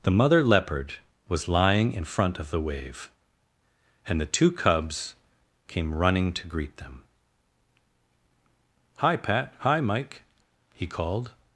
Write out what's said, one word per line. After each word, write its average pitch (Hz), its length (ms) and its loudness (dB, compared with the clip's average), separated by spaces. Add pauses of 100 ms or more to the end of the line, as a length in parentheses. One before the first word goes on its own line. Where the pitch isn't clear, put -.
The 98 80 4
mother 143 320 6
leopard 90 520 2 (320)
was 85 200 -4
lying 98 460 2
in 87 120 -8
front 90 340 -2
of 76 100 -12
the 85 100 -2
wave, 69 520 -8 (960)
and 82 120 0
the 78 60 -2
two 175 260 2
cubs 80 640 0 (520)
came 80 260 -4
running 90 400 2
to 87 140 -10
greet 78 300 -8
them. 65 260 -18 (1900)
"Hi, 165 200 2
Pat. 127 440 -4
Hi, 147 200 0
Mike," 123 440 -4 (500)
he - 140 -8
called. 98 440 -6 (240)